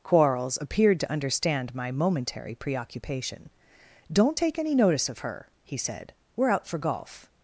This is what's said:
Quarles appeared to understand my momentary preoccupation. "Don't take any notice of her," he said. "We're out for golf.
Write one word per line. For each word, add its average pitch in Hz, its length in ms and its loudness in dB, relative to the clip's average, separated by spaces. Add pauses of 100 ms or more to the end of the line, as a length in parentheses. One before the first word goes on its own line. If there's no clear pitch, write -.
Quarles 131 580 4
appeared 196 380 4
to - 120 -2
understand 139 600 -2
my 127 180 -6
momentary 131 640 -2
preoccupation. 131 960 -8 (640)
"Don't 226 260 4
take 330 220 0
any 311 180 0
notice 185 320 4
of 120 120 -10
her," - 300 -10 (140)
he 135 140 -8
said. - 360 -8 (220)
"We're 254 140 2
out - 180 0
for 170 100 -4
golf. - 520 -6 (140)